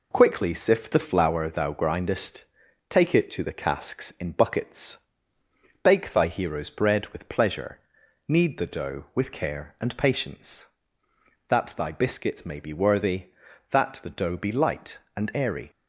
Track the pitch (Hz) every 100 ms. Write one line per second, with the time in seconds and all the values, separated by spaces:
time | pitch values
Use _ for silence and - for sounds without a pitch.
0 | _ - 240 - 90 82 - 113 - 120
1 | - 90 80 82 80 80 76 73 80 85
2 | 90 95 - - _ _ _ _ _ 180
3 | 170 113 - - 80 - - 73 - -
4 | - - 87 - 110 - - - - -
5 | _ _ _ _ _ _ _ _ - 196
6 | - - 85 - 90 76 73 - 104 104
7 | - - - - 107 - 64 - _ _
8 | _ _ - 160 170 - 85 82 69 69
9 | - - 135 - 78 73 73 _ 117 -
10 | 139 127 - - - - - _ _ _
11 | _ _ _ _ _ 120 - - 78 80
12 | 127 - - - 85 76 76 76 101 104
13 | 98 92 - _ - - _ 135 - -
14 | 82 - 90 87 104 120 151 71 - -
15 | _ - 107 139 127 73 58 _